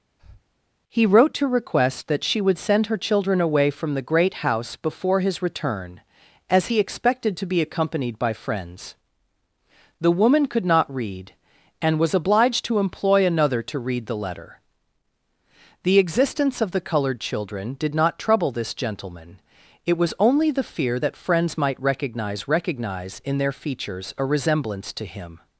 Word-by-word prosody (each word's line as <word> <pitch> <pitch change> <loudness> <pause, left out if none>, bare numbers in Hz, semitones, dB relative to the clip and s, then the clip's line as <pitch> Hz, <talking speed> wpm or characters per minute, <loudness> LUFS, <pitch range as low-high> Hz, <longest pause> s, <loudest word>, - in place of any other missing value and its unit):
He 230 -1 +3
wrote 225 +9 +7
to 285 -1 0
request 220 - 0
that 150 -2 -1
she 220 - +1
would 190 -3 +2
send 210 +3 +2
her 220 0 -2
children 195 -3 +1
away 150 -4 +3
from 145 +1 -5
the 135 - -2
great 165 +8 +2
house 120 -5 -2
before 185 +4 -1
his 190 -1 -2
return, 105 - -4 0.5
as 185 0 +4
he 230 -3 +1
expected 230 0 0
to 195 - -5
be 175 -2 +1
accompanied 155 -7 -3
by 120 -2 0
friends. 95 -5 -8 1.1
The 170 +1 +4
woman 240 - +4
could 230 -7 -2
not 165 -4 +3
read, 100 -7 -7 0.5
and 160 0 +1
was 165 +1 +1
obliged 215 +7 +3
to 230 -3 0
employ 195 0 +2
another 150 -9 +2
to 145 - -6
read 125 -2 -4
the 115 - -4
letter. 95 -4 -9 1.2
The 190 +2 +5
existence 255 - +2
of 215 -6 -1
the 190 - 0
colored 140 -8 -1
children 105 +3 -5
did 150 +2 -4
not 160 +2 +2
trouble 220 -10 +2
this 115 -1 -4
gentleman, 95 -7 -8 0.4
it 175 0 +1
was 170 -1 +1
only 290 +8 +4
the 270 -1 -1
fear 125 - -3
that - - -2
friends 170 -2 0
might 140 -3 -1
recognize 120 -7 -3
recognize 120 - -3
in 140 0 -2
their 140 0 0
features 115 -9 -7
a 135 - 0
resemblance 140 -8 -1
to - - -7
him. 85 -1 -13
155 Hz, 160 wpm, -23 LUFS, 120-195 Hz, 1.2 s, wrote